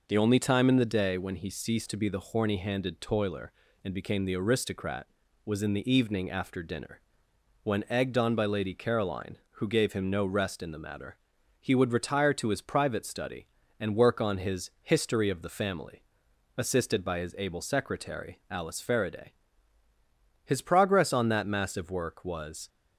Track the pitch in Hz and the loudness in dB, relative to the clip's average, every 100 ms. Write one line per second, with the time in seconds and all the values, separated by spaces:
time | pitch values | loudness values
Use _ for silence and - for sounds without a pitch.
0 | _ 104 110 127 - 127 127 131 117 110 | _ 4 6 4 4 4 6 4 4 2
1 | 98 92 95 92 95 - - 113 - 104 | 0 0 -4 -6 -6 -6 -2 -2 -2 -4
2 | 104 92 - 113 107 101 98 98 92 80 | -2 -2 -2 0 2 0 -2 -2 -4 -6
3 | - 107 98 71 60 _ _ _ 101 92 | -2 0 0 -2 -12 _ _ _ -6 -6
4 | - 101 95 92 98 127 - 92 82 65 | -2 0 0 0 2 0 0 -6 -6 -8
5 | - _ _ _ - 104 107 101 123 131 | -10 _ _ _ -6 0 0 0 4 2
6 | 113 101 92 95 - 90 82 80 - - | 2 -2 -2 -6 -6 -10 -8 -8 -10 -18
7 | _ _ _ _ _ _ 110 101 - 120 | _ _ _ _ _ _ -2 0 0 0
8 | 131 120 117 113 104 101 95 90 - 113 | 2 2 2 2 2 0 -2 -4 -2 0
9 | 95 62 - - _ - 107 113 104 101 | 0 -4 -10 -16 _ -6 0 2 2 0
10 | 95 101 98 101 95 - 87 78 78 73 | 0 0 0 0 -2 -4 -10 -10 -12 -12
11 | - - _ _ _ _ - 131 127 117 | -14 -18 _ _ _ _ 2 4 4 2
12 | - 143 147 135 117 98 - 143 143 107 | 0 2 2 2 0 -2 0 0 2 -2
13 | - - 73 62 - _ _ _ 107 104 | -6 -8 -8 -10 -16 _ _ _ -2 6
14 | 120 - 110 95 95 92 - _ - 160 | 6 6 -2 0 -2 -4 -6 _ 0 0
15 | - 117 101 87 85 - 104 87 - - | 2 2 2 0 -8 -4 -4 -4 -10 -16
16 | _ _ _ _ _ - 120 131 - 110 | _ _ _ _ _ -6 0 0 2 -2
17 | 92 87 87 90 98 82 - 139 - 90 | -2 -4 -4 -6 -6 -6 -2 -4 -2 -8
18 | - 78 - - _ 92 82 - - 120 | -6 -10 -10 -16 _ -8 -8 -8 -2 0
19 | 90 76 - _ _ _ _ _ _ _ | 0 -6 -18 _ _ _ _ _ _ _
20 | _ _ _ _ - 131 - 180 196 196 | _ _ _ _ -6 -6 4 4 6 4
21 | 165 131 117 107 98 101 95 98 85 92 | 4 2 2 2 0 -2 -2 -6 -6 -6
22 | 82 - 90 80 76 78 - _ _ | -6 -8 -8 -6 -8 -12 -16 _ _